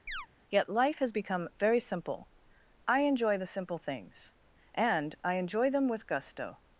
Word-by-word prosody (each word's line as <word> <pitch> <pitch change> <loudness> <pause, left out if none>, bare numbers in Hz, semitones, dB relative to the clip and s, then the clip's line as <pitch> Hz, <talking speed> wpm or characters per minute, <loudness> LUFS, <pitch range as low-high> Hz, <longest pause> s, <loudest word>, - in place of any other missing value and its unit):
Yet 200 -2 +3
life 255 - +3
has 260 -3 +1
become 190 -6 -3
very 220 +4 +5
simple. 195 -8 -1 0.6
I 245 +3 +6
enjoy 245 -8 +3
the 185 - -4
simple 180 -3 -3
things 135 - -6 0.4
and 155 -1 +2
I 180 +1 +1
enjoy 220 +9 +2
them 275 -1 +3
with 225 -3 -3
gusto. - - -3
205 Hz, 150 wpm, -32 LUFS, 180-245 Hz, 0.6 s, I